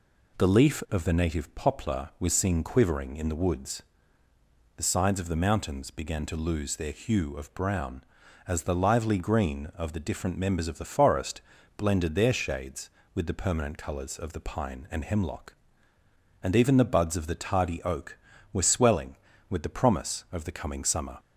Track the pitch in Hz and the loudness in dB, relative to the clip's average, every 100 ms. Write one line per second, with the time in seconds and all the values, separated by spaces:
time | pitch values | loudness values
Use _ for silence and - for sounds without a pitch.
0 | _ _ _ - 92 101 147 - - 98 | _ _ _ 2 6 8 6 4 -2 -2
1 | 87 85 87 85 - - 139 - - 67 | 2 2 2 0 -6 -2 -2 0 -6 -6
2 | 69 _ 87 - 98 82 78 131 98 71 | -6 _ -2 0 2 0 2 4 4 2
3 | 67 76 78 78 92 67 67 - _ _ | -6 -6 -4 0 0 -2 -6 -14 _ _
4 | _ _ _ _ _ _ _ - - 92 | _ _ _ _ _ _ _ -6 0 2
5 | 95 95 85 82 95 107 - 69 67 - | 2 0 -2 0 2 2 -2 -10 -10 -10
6 | 78 78 73 80 80 80 69 - 76 - | -6 -4 -4 -4 -2 -2 -4 -6 -8 -8
7 | - 107 76 71 78 - 92 98 67 65 | 0 0 0 -6 -12 -4 -2 -2 -4 -10
8 | _ _ - - - 87 - 90 95 120 | _ _ -20 -16 -6 -4 0 2 4 2
9 | 110 101 90 110 90 69 71 - 82 80 | 2 0 2 2 2 -2 -8 -8 -6 -6
10 | 76 98 98 82 95 90 82 78 80 - | -6 -4 -4 -2 0 0 -2 -6 -6 4
11 | 143 71 64 - _ - _ - 104 98 | 4 4 -2 -12 _ -20 _ -4 0 2
12 | 87 80 117 - - 67 67 67 - _ | 2 2 2 2 -4 -6 -8 -14 -18 _
13 | _ 98 80 - 101 80 73 76 - 71 | _ -6 -6 -4 -2 -2 -4 -8 -8 -8
14 | 67 - 80 76 - - 69 65 - 80 | -8 -10 -10 -10 -8 -6 -8 -8 -8 -8
15 | 71 104 82 - - _ _ _ _ _ | -2 0 0 -4 -16 _ _ _ _ _
16 | _ _ _ _ 95 107 123 131 113 87 | _ _ _ _ 2 4 6 6 6 4
17 | 85 87 80 82 - 98 87 82 87 76 | 2 -2 -4 -6 0 0 0 -2 -4 -4
18 | - - - - - 95 - - 120 90 | -8 -20 -20 -20 -8 -2 0 4 4 4
19 | 65 - _ _ _ 90 82 - 127 85 | -2 -14 _ _ _ -6 -6 2 2 4
20 | - - - 87 78 - 76 69 67 82 | -2 -10 -8 -10 -10 -8 -8 -4 -2 -2
21 | 67 65 _ | -6 -14 _